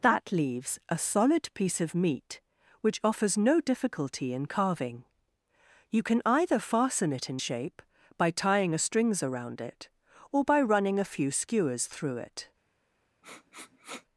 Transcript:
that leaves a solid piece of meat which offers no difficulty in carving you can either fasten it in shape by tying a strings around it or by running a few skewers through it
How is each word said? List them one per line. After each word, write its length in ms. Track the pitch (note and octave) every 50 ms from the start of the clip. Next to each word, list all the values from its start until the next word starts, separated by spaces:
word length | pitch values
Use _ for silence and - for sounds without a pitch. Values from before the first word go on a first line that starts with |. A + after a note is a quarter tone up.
that 300 | - B3 A3+ - _ -
leaves 480 | G3 E3+ D3 C3 A#2+ B2 C#3+ - - - _ -
a 80 | -
solid 520 | D#3+ - - - G3+ A3 C4+ E4 E4 - - _
piece 260 | - G3 F3+ - -
of 160 | F3 D#3 -
meat 460 | E3+ F#3 F3 C3+ - _ _ - - _ _ _ _ _ _ _ _
which 180 | - A3 - - -
offers 320 | G#3+ G#3+ - A3 G3+ -
no 240 | G#3 G#3 B3 D#4 E4+
difficulty 720 | - - B3+ - - B3 - - C#3 C3 - - C#3+ B2+
in 140 | B2 B2+ C#3+
carving 580 | C#3 - - G3 F#3+ F3 - C#3 B2 A#2+ A#2+ - _ _ _ _ _ _ _ _ _ _ _ _ _ _ _ _ _
you 120 | - A3+
can 200 | - - A3+ A#3+ -
either 360 | A3 A#3+ D4 F4+ - D#4 A3
fasten 520 | - - - A3+ B3 C4 - - G3 D#3
it 160 | C3+ B2 -
in 120 | - C3+
shape 460 | C3 - - C3 A#2 B2 - _ - - _ _ _ _ _ - -
by 120 | F3 E3+
tying 440 | E3+ - - G3 G3 G3+ G3 F3 D#3+
a 40 | D#3
strings 440 | - - - A3 A#3 A#3 G#3 E3
around 380 | D3+ C3+ B2+ B2 A#2+ A#2+ A#2+ A2+
it 300 | A#2 A#2+ - _ - - _ _ _ _ _ - - -
or 120 | - C#4 C#4
by 160 | - D4 D4
running 380 | C#4 G#3+ G#3+ G3+ G3 G3 G3 G3
a 60 | G3
few 260 | - - - D3 C#3
skewers 560 | - - - - A#3 A3 F3 C3+ B2 A#2+ -
through 320 | - - - E3 C#3+ B2 A#2
it 320 | - - _ - - _ _ _ _ _ _ _ _ _ _ _ _ _ _ _ _ - - - _ _ - - - _ _ _ _ - - - _ _ _